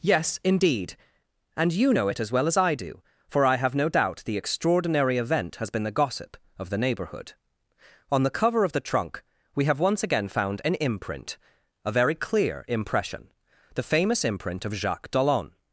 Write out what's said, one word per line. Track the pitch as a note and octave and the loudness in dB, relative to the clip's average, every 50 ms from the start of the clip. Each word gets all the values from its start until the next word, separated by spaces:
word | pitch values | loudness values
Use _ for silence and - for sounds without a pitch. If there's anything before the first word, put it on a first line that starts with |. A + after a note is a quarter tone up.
"Yes, | - F3+ F#3 D#3+ E3 - - - - | 4 4 2 2 2 -2 -6 0 2
indeed! | F#3+ F#3+ F#3 F#3+ F3 C3+ G#2 F2+ - - _ _ _ _ _ _ _ _ _ _ _ _ | 2 4 4 4 2 2 0 -4 -8 -10 _ _ _ _ _ _ _ _ _ _ _ _
And | B2+ E3 F3 | 0 0 0
you | D#3+ F#3 B3 C#4 | 2 2 2 4
know | A#3+ B2+ G2+ | 4 4 2
it | G2 G2 - | 0 0 -2
as | A2+ G#2 | -4 0
well | A#2+ B2 C#3 | 0 0 0
as | E3 D#3+ | 2 2
I | G3 F#3 F3+ D#3 | 2 2 0 0
do, | C3 F#2+ D2+ - - _ _ _ _ _ | -2 -6 -12 -12 -14 _ _ _ _ _
for | _ - C#3+ C#3 | _ 2 4 4
I | B2+ C3 | 4 4
have | B2 C3 C3 B2 | 4 2 0 2
no | C#3+ C#3+ E3 | 2 0 2
doubt | - E3 A2+ F#2+ F2 - - | 2 2 2 2 -2 -6 -6
the | - G#2+ | -4 -4
extraordinary | G2+ - - - - - E3 F3 F3+ E3+ E3+ D#3+ D3 C#3 B2+ B2+ | -4 -4 -4 -6 -2 2 2 2 2 2 2 2 2 2 2 2
event | B2 A#2 A#2 D#3+ C#3+ F#2 E2+ - | 0 0 0 0 -2 -2 -4 -6
has | - A2+ G#2+ | -8 -8 -4
been | - A2 G#2+ | -4 -4 -4
the | G#2+ G#2 - | -2 0 0
gossip | D3 C3 - - - - - - _ _ _ | 0 0 -2 -12 -12 -14 -18 -20 _ _ _
of | - F#2+ F2+ | -12 -6 -4
the | G2+ | -2
neighbourhood. | G#2 A#2+ C3 A#2+ - F2+ - - - - - - _ _ _ _ _ _ _ _ _ - - _ _ _ _ | 0 0 0 -2 -2 -6 -8 -10 -14 -14 -16 -20 _ _ _ _ _ _ _ _ _ -20 -20 _ _ _ _
On | C3+ C3+ C3 | 2 2 2
the | C3+ | 2
cover | - - G#3+ A#3 A3+ A#3 G3+ | 2 2 2 2 4 4 2
of | E3 - | 2 0
the | C#3+ | -2
trunk | - - - A#2 F2+ D#2 - - _ _ _ _ _ _ _ | -2 0 -2 -2 -2 -2 -10 -16 _ _ _ _ _ _ _
we | C#3+ C#3 | 0 2
have | D3+ C#3+ C3+ | 2 2 2
once | E3 F#3+ G#3+ G3+ - | 2 2 2 0 0
again | F3+ D3 A2+ G2+ G2 | 0 0 0 0 -2
found | - A2+ G2+ G2 G2+ G2 - | -2 -2 0 0 -2 -2 -2
an | D#3 F3+ | -2 -2
imprint, | - D#3 C3 A2 F#2+ - - D#2 C2 - - - _ _ _ _ _ _ _ _ _ _ | 0 0 -2 -2 -2 -6 -8 -10 -10 -10 -14 -16 _ _ _ _ _ _ _ _ _ _
a | G#2 | 0
very | G#2+ B2 B2 C#3 D#3+ | 2 2 2 2 0
clear | - - - - G#3+ F3+ A2+ D2+ C2+ - - | -2 -4 0 0 2 2 0 -2 -6 -4 -4
impression | A#2+ A2 G#2 - - G#2+ F#2+ - - - A1 _ _ _ _ _ _ _ _ _ - | -2 -2 -2 0 -2 -2 -2 -2 -10 -12 -14 _ _ _ _ _ _ _ _ _ -8
the | - A#2+ | -8 -2
famous | - D#3 D#3+ F3+ G#3 A#3+ - - | 0 2 2 2 2 0 0 0
imprint | A#2+ G#2 F#2 - F2+ F2 F#2 - | -2 -2 -2 -6 -6 -6 -6 -6
of | G#2+ G#2+ | -6 -6
Jacques | G2 G#2 G2 F2 - - - | -4 -2 -4 -4 -4 -8 -2
Dollon!" | - C3 C3+ D3 C#3 A2+ D#2+ - _ _ _ _ | 0 0 2 2 0 0 -2 -6 _ _ _ _